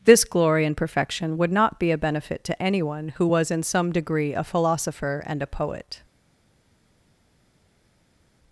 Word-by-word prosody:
This 230 0 +11
glory 160 -5 +3
and 150 0 -1
perfection 160 +1 -2
would 175 0 +1
not 215 +3 +3
be 175 -2 +1
a 160 - +1
benefit 150 -1 -4
to 165 0 -5
anyone 155 -5 -2
who 175 - +2
was 170 -1 +2
in 165 -1 -1
some 175 +1 0
degree 155 -4 -1
a 155 - -3
philosopher 155 -4 -1
and 150 -3 -4
a - - -6
poet. 150 +1 -8
160 Hz, 150 wpm, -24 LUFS, 150-175 Hz, -, This